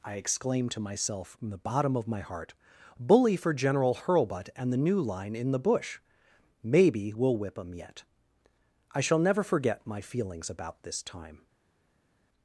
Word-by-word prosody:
I 105 - -9
exclaimed 125 +5 -1
to - - -5
myself 100 -2 -5
from 115 - -8
the 100 - -9
bottom 130 +7 0
of 115 -2 -3
my 115 -3 -4
heart, - - -11 0.4
"Bully 215 - +7
for 170 -1 -1
General 135 -2 +2
Hurlbut 180 +8 0
and 125 -1 -3
the - - 0
new 175 +9 +2
line 105 - -5
in 120 +3 -2
the 130 - 0
bush! 130 - 0 0.6
Maybe 110 - +4
we'll 125 +3 +1
whip 105 -3 -7
'em 90 -1 -12
yet." 85 0 -15 0.9
I 140 - -1
shall 160 +4 +3
never 200 +4 +3
forget 155 -11 -1
my 105 -2 -8
feelings 95 -6 -7
about - - -11
this - - -6
time. - - -15
125 Hz, 170 wpm, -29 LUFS, 105-140 Hz, 0.9 s, Bully